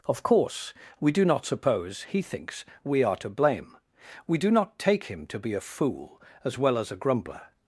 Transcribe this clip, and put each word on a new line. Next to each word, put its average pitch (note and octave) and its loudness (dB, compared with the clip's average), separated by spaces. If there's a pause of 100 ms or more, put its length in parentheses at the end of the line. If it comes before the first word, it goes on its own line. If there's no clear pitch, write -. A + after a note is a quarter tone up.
Of - -2
course, - 2 (260)
we D3+ 2
do G3 4
not E3 2
suppose G2 -2
he - -4
thinks - -10 (180)
we C#3 2
are G2 2
to - -10
blame; A2 0 (500)
we E3 2
do F#3+ 2
not A3 2
take G3 2
him D#2+ -10
to A2+ -10
be G#2 -4
a F#2+ -2
fool D#2+ -4 (240)
as A#2+ -4
well B2+ 2
as G#2+ -6
a G2 -10
grumbler. A2 -4 (180)